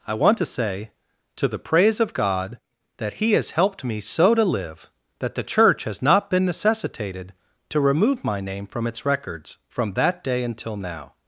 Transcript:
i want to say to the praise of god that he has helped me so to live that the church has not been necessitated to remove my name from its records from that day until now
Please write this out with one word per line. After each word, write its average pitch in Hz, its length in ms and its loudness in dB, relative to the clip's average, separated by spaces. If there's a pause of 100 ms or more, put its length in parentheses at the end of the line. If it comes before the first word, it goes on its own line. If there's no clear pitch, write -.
i 110 60 -2
want 156 260 4
to 170 60 0
say 107 460 -4 (460)
to 135 120 0
the 110 100 -2
praise 202 420 2
of 214 120 0
god 98 460 -2 (400)
that 107 160 -4
he 220 180 0
has 147 180 2
helped 190 340 0
me 110 160 -2
so 196 340 2
to 220 100 2
live 95 460 -4 (280)
that 120 160 -4
the 120 80 -4
church 208 420 2
has 104 160 -4
not 160 300 2
been 185 140 2
necessitated 101 880 -2 (360)
to 147 120 0
remove 156 440 2
my 104 160 0
name 98 260 -6
from 117 200 -4
its - 180 -6
records 95 640 -4
from 107 260 -4
that 151 300 0
day 127 200 -2
until 117 340 -6
now 85 380 -8 (120)